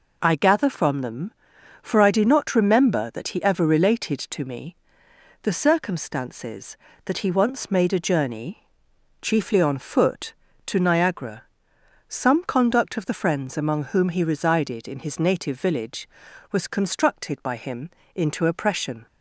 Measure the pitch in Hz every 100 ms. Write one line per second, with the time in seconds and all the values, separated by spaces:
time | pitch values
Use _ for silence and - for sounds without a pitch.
0 | _ _ 165 160 185 208 277 - 156 139
1 | 123 117 190 _ _ _ - - - 220
2 | 202 214 214 294 - 240 202 226 269 123
3 | 113 - - 185 202 185 160 156 190 226
4 | - 139 - - 131 120 139 _ _ _
5 | _ _ - _ 220 175 294 320 - 175
6 | - 147 127 - 117 107 - - - _
7 | - 185 190 185 226 262 - 190 180 185
8 | 196 175 135 110 123 214 _ _ _ _
9 | _ _ - 220 - 196 156 139 - -
10 | 170 - - _ _ _ - 196 180 170
11 | 180 175 120 107 _ _ _ _ _ _
12 | _ - 247 302 - 262 240 240 - -
13 | - - 190 143 131 151 151 151 139 190
14 | 185 175 165 151 165 165 139 117 - 127
15 | 156 - 165 190 - 127 190 143 113 -
16 | - _ - - - 190 - - 196 -
17 | 302 - - 147 131 120 - 120 151 _
18 | _ - 156 - 165 170 214 175 - 113
19 | 113 _